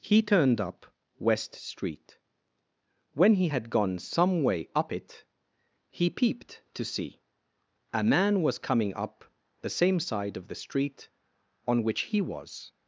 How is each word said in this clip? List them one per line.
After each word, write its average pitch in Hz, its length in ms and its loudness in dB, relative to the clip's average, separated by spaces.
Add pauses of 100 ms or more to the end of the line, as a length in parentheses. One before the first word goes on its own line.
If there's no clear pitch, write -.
He 214 200 4
turned 139 360 4
up 90 280 -6 (320)
West - 340 0
Street. - 640 -10 (960)
When 202 220 6
he 185 140 2
had 127 220 -2
gone 95 300 0
some 180 440 0
way 92 300 0
up 160 200 -2
it - 320 -10 (640)
he 175 200 0
peeped - 520 -4 (140)
to 117 100 -4
see. - 340 -8 (720)
A 113 80 0
man 180 400 2
was 143 180 0
coming 110 360 0
up 104 300 -10 (360)
the 107 80 -4
same 180 300 0
side 101 380 -4
of 92 100 -12
the 90 80 -8
street - 540 -6 (580)
on 120 160 0
which 107 180 -2 (140)
he 208 60 2
was. 82 500 -10 (160)